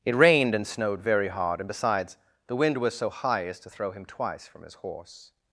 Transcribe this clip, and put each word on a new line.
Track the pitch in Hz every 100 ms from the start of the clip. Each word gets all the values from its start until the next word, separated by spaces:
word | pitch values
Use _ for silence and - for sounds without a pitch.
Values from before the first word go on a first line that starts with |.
It | -
rained | 120 170 156 127
and | 107
snowed | 104 - 107 101
very | 110 104 98
hard, | 95 87 87
and | 98
besides, | 104 120 101 92 - _ _ -
the | 123
wind | 156 131
was | 120 -
so | 110
high | - 131 110 90
as | 90
to | -
throw | - 101
him | 95 95
twice | - 113 78 -
from | 80
his | 80
horse. | - 95 82 85 - - _ _